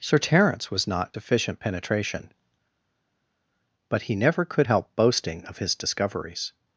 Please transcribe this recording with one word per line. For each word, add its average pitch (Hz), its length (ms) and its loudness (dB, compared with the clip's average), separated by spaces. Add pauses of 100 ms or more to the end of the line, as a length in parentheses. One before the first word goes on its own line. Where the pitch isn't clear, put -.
Sir - 140 2
Terence - 540 2
was 98 160 -2
not 92 260 -2
deficient - 480 -2
penetration, 98 720 -4 (1600)
but - 120 0
he 113 120 -2
never 156 300 2
could 143 220 0
help 110 300 2
boasting 90 520 0
of - 120 -16
his - 160 -4
discoveries. - 800 -6 (240)